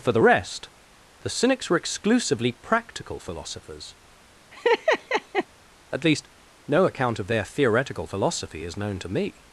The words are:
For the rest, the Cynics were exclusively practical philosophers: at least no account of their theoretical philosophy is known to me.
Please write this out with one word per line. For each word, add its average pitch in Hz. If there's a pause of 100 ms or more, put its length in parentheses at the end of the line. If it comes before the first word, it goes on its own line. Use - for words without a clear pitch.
For 127
the 110
rest, 180 (540)
the -
Cynics 262
were 175
exclusively 131
practical -
philosophers: - (1900)
at 135
least 156 (380)
no 156
account 123
of 98
their 113
theoretical 117
philosophy 98
is 87
known 101
to -
me. 156